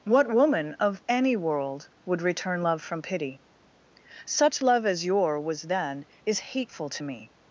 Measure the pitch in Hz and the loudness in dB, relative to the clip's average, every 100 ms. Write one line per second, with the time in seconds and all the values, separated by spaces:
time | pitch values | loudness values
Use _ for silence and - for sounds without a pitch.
0 | 208 254 240 226 302 190 151 - 208 190 | 4 4 4 4 4 4 -2 0 -2 -2
1 | - 247 262 226 165 147 139 139 - _ | -2 2 2 2 0 0 -2 -6 -14 _
2 | - 180 175 175 185 180 170 160 - 165 | -4 0 0 -2 -2 0 0 -2 -4 -8
3 | - 185 139 135 _ _ _ _ _ _ | -6 -6 -6 -8 _ _ _ _ _ _
4 | - - - - 302 - 254 240 220 175 | -20 -20 -6 2 2 4 2 4 2 0
5 | 180 196 175 151 151 151 160 185 151 139 | 2 2 2 0 -2 -6 -2 -2 -2 -6
6 | 143 - - 208 - 262 247 - 147 - | -12 -6 -4 -4 -4 -6 -6 -8 -8 -6
7 | 147 123 113 _ _ | -8 -10 -16 _ _